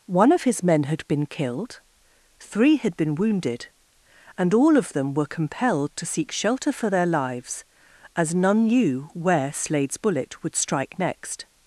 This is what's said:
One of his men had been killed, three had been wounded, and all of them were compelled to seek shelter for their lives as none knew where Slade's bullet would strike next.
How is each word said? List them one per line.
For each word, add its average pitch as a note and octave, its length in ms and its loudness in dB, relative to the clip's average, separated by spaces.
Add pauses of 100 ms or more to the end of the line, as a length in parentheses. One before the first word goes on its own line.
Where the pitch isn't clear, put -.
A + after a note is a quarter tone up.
One G3+ 240 6
of F4 120 2
his A#3+ 200 0
men D#3+ 200 4
had D3+ 240 -4
been D3 200 0
killed, C#3+ 520 -6 (600)
three C4+ 380 2
had G3+ 180 -2
been D3+ 200 0
wounded, F3 520 -2 (720)
and F3+ 160 2
all C#4+ 240 6
of - 160 -2
them C#3 200 -2
were D3 120 0
compelled D#3 720 -2
to E3+ 80 -10
seek - 260 -4
shelter C4 400 -2
for A3 180 -4
their F3+ 160 2
lives C3 600 -4 (500)
as E3 180 0
none G3 320 4
knew D#3+ 480 2
where D#3+ 380 0
Slade's C#3+ 460 -2
bullet D3+ 460 -4
would - 140 -6
strike - 420 -4
next. - 500 -8 (180)